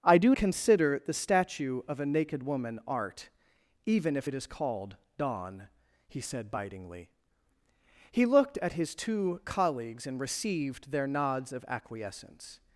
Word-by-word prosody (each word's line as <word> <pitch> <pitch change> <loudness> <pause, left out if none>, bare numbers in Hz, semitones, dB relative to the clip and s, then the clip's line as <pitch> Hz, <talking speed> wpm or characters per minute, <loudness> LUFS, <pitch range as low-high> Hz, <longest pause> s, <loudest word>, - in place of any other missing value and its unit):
"I 175 0 +10
do 240 +9 +8
consider 185 - +5
the 160 - -5
statue 150 - +1
of 145 -1 -5
a 145 - -2
naked 150 -1 0
woman 125 -5 -4
art, - - -5 0.6
even 175 -10 +2
if 135 +1 -3
it 145 - -3
is 135 - -5
called 100 -3 -5 0.2
'Dawn,'" 100 -8 -5 0.4
he - - -9
said 115 -5 -7
bitingly. 95 -4 -9 1.0
He 245 +1 +4
looked 280 +2 +6
at 175 - -2
his 165 -2 -2
two 195 -6 -1
colleagues 120 -10 -1
and 130 -1 -6
received 140 - -3
their 140 -2 0
nods 135 -2 -1
of 125 -1 -9
acquiescence. 110 -4 -9
140 Hz, 145 wpm, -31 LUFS, 120-175 Hz, 1.0 s, I